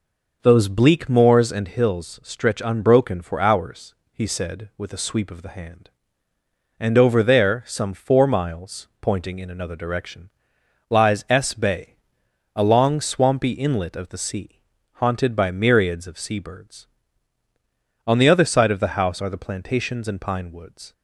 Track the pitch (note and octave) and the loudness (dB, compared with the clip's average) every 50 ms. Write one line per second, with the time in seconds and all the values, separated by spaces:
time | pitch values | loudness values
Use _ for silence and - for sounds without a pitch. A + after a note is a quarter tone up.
0 | _ _ _ _ _ _ _ _ _ B2 A#2+ A#2+ G#2 G2+ G2 G2 A#2 D3 E3+ E3 | _ _ _ _ _ _ _ _ _ 6 6 6 4 0 0 4 4 4 4 2
1 | - - B2 A#2+ A#2+ A#2+ A#2+ A#2+ A#2 A#2 - G2+ G2+ F2 - B2 A#2+ A2 F2+ F2 | -2 0 4 6 6 6 6 4 4 0 -4 -6 -8 -6 -2 -2 -2 0 -2 -4
2 | E2 - - - _ - - _ - A#2 G#2+ - - A2+ A2+ A2+ G2 A2+ A#2 B2+ | -10 -14 -20 -20 _ -18 -10 _ -2 -2 -2 -2 -6 -6 -6 0 4 6 6 6
3 | C3 - G2 F2+ F2 - G2 D#2 F#2+ G#2+ A2 F#2 - C#2+ - - - - _ _ | 6 2 -8 -10 -8 -8 -4 0 2 2 2 2 -2 -8 -16 -20 -20 -20 _ _
4 | _ _ _ - A2+ G2 - - F#2 E2+ F2+ F#2 G#2+ G#2 _ - G#2 G2+ - G2 | _ _ _ -8 -6 -6 -4 -6 -8 -8 -8 -14 -16 -18 _ -12 -12 -12 -10 -10
5 | - - - A2+ G2+ - F#2 E2+ E2+ - - F#2+ E2+ E2 E2+ E2 - _ _ _ | -10 -4 -4 -4 -4 -6 -12 -16 -16 -16 -14 -14 -16 -16 -18 -20 -20 _ _ _
6 | _ _ _ _ _ _ _ _ _ _ _ _ _ _ _ _ A2+ A2+ A2+ A#2+ | _ _ _ _ _ _ _ _ _ _ _ _ _ _ _ _ -4 2 4 4
7 | B2+ B2+ A#2 A#2 G#2+ A2+ C3 B2+ G2+ G2 A2 B2 - - - - A2 G2 F#2 - | 4 6 4 2 4 4 4 4 4 2 0 -4 -8 -14 -6 -6 -6 -6 -6 -12
8 | _ - C3 C3 C3+ C#3 A#2+ F#2+ F2 E2+ E2 E2 F#2 - - - - _ _ _ | _ 2 4 4 4 2 2 -2 -2 -6 -10 -12 -16 -18 -18 -20 -20 _ _ _
9 | - A#2 G2+ F#2 E2+ F#2 F2+ F#2 F#2 F2+ F2+ F2+ F2+ E2+ E2+ D#2+ E2+ E2+ F2 F2+ | -4 -2 -2 -2 -4 -8 -12 -12 -12 -14 -10 -10 -10 -10 -10 -10 -8 -6 -6 -8
10 | - - - - F2 - _ _ _ _ _ _ _ _ _ _ _ _ A2+ A2 | -8 -10 -20 -20 -20 -20 _ _ _ _ _ _ _ _ _ _ _ _ 2 4
11 | A2 G#2+ G#2 G2+ - - B2 C3+ C3+ - - G#2+ A2 G2+ F#2 F2 F#2 _ _ _ | 4 4 2 0 0 0 0 0 0 -4 -6 -2 -2 -2 -2 -4 -8 _ _ _
12 | _ _ _ _ _ _ _ _ _ _ _ A2 G#2 G#2 A2+ A#2+ C3 C#3 D3 D3+ | _ _ _ _ _ _ _ _ _ _ _ -2 2 4 4 4 4 2 0 -4
13 | - - - - B2+ C3 C3+ C3+ - B2+ A2 - C3+ D3 C3+ G#2 E2+ E2 - - | -6 -8 -2 0 0 0 2 0 -4 -4 -4 -4 -4 -2 -2 -2 -4 -6 -8 -12
14 | F2+ - - F#2 - - - G#2 E2+ - _ _ _ _ _ _ _ _ _ _ | -12 -12 -12 -12 -10 -8 -8 -10 -10 -12 _ _ _ _ _ _ _ _ _ _
15 | B2 A#2+ A#2+ - C#3 B2+ A2+ G#2+ G2 F#2 F2+ F#2+ G#2+ A#2+ B2 A2+ F#2+ F2 F2 E2+ | -2 -2 0 0 -2 -2 0 -2 -2 -2 -2 0 2 4 4 4 2 0 -4 -8
16 | E2+ F2 D#2+ - - - A2+ G2+ F2+ - F2+ G2 G2+ _ - - _ _ _ _ | -12 -16 -16 -16 -10 -8 -8 -10 -10 -12 -18 -18 -20 _ -20 -20 _ _ _ _
17 | _ _ _ _ _ _ _ _ _ _ _ _ _ _ _ _ _ _ _ _ | _ _ _ _ _ _ _ _ _ _ _ _ _ _ _ _ _ _ _ _
18 | _ A2+ A#2 A#2+ B2+ C#3+ F3 F3 E3 - - B2+ A2+ G#2+ G#2+ F#2+ G#2 F#2 - - | _ 0 2 4 6 6 6 4 2 2 4 2 2 2 0 -2 -2 -4 -2 -2
19 | F#2 F#2 F2+ - G2 G2 F#2+ F#2+ - - G2 F#2 F#2 - C3 B2 - - B2+ A#2+ | -2 -2 -2 -6 -8 -8 -8 -10 -10 -10 -10 -10 -8 -6 -6 -6 -4 -6 -8 -8
20 | G#2+ A2 G2+ F#2 - - F#2+ F#2 F2+ F2 E2 E2+ E2+ - _ _ - - _ _ | -8 -8 -8 -8 -8 -8 -8 -8 -8 -12 -14 -18 -20 -20 _ _ -20 -20 _ _